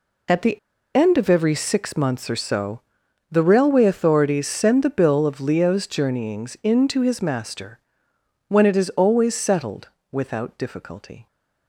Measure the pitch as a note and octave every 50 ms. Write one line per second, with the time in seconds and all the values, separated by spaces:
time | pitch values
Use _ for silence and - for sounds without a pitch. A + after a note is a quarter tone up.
0 | _ _ _ _ _ - F3 F3+ - A3+ G#3 - _ _ _ _ _ _ _ B3+
1 | D#4+ F#4 F4+ D4 G3 - F3 E3+ E3 D#3 D3+ C#3+ - - - G3+ - - - D#3+
2 | C#3+ C3 B2 A#2+ - - A#2 - - - B2+ G#2 G2+ G2+ A2 - _ _ _ _
3 | _ _ _ _ _ _ D#3 E3 D#3+ E3+ G3+ A#3+ C#4 D4 C#4 C4 A#3 G3 F3+ -
4 | - E3 D#3 D3+ D3 C#3+ C#3+ C#3+ C#3+ - - - - G#3+ A#3+ C4+ C#4 D4 - -
5 | F3 D3+ C#3+ C#3+ D3+ D3 C#3 C3+ C3+ C#3+ D#3 E3 F3 F3 F#3 G3+ F#3+ - - -
6 | C#3+ C3+ B2+ B2 A2+ G#2+ G#2+ G#2 A2+ B2 - _ - G#3+ A3+ B3 C4+ C4+ - C4+
7 | B3 B3+ A#3+ - G3 D#3 C3 A#2 A2 - - - G2 G2 A2+ _ _ _ _ _
8 | _ _ _ _ _ _ _ _ _ _ G3 G#3 G#3 G#3 F#3 G3 F#3+ F3+ - -
9 | F#3 G3+ A3+ A#3 A#3 A#3 A3+ - - - G3 E3 - G#2+ F#2+ - - _ _ _
10 | _ _ - C3+ C3+ - C3 A2 A#2 - _ - C3+ - - - - - E2+ G2+
11 | - - - - A#2 _ _ _ _ _ _ _ _